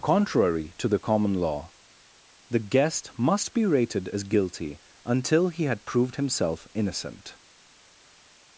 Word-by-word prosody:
Contrary 85 - +2
to - - 0
the 105 -3 +3
common 105 0 +1
law, 75 -5 -3 0.7
the 120 - +1
guest 135 +8 +1
must 165 - +2
be 230 -2 +2
rated 120 - +1
as 100 0 -4
guilty 95 -7 -2 0.2
until 145 +9 +2
he 165 -1 -3
had 120 -7 -2
proved 125 +1 0
himself 125 - -1
innocent. 100 -4 -5
115 Hz, 125 wpm, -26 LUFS, 95-140 Hz, 0.7 s, the